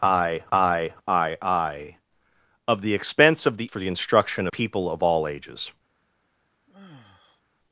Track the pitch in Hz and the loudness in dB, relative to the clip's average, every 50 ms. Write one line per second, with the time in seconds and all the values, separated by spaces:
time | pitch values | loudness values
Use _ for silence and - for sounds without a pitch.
0 | - 95 95 90 87 85 82 80 - - 95 95 92 90 87 85 82 80 - - | 4 4 2 2 2 0 -2 -4 -4 0 0 2 4 2 2 0 -2 -4 -8 -10
1 | _ - 95 87 82 80 80 - - 95 92 85 82 76 73 71 73 76 87 _ | _ 0 0 0 0 0 -4 -6 -2 0 0 0 0 -2 -6 -10 -14 -16 -18 _
2 | _ _ _ _ _ _ _ _ _ _ _ _ _ - 113 101 98 110 101 98 | _ _ _ _ _ _ _ _ _ _ _ _ _ -2 -2 -2 0 -2 -2 -2
3 | - - - - 147 156 160 - - 143 117 104 113 - - 104 92 95 90 - | -2 -4 4 6 6 6 6 4 -2 -4 -2 -2 -10 -8 -8 -6 -4 -4 -4 -4
4 | - - - 107 101 - - - 95 87 - - 117 107 - 101 90 85 80 82 | -2 4 4 4 4 4 -4 -4 -4 -4 -2 -4 -6 -4 -2 -4 -4 -4 -2 0
5 | 90 85 82 80 78 76 73 71 69 69 62 - - - _ _ _ _ _ _ | 0 2 2 2 -2 -4 -6 -10 -14 -16 -12 -12 -12 -12 _ _ _ _ _ _
6 | _ _ _ _ _ _ _ _ _ _ _ _ _ _ 185 196 196 185 156 127 | _ _ _ _ _ _ _ _ _ _ _ _ _ _ _ -20 -20 -20 -20 -20
7 | 113 98 92 92 _ _ _ _ _ _ _ _ _ _ | -20 -20 _ _ _ _ _ _ _ _ _ _ _ _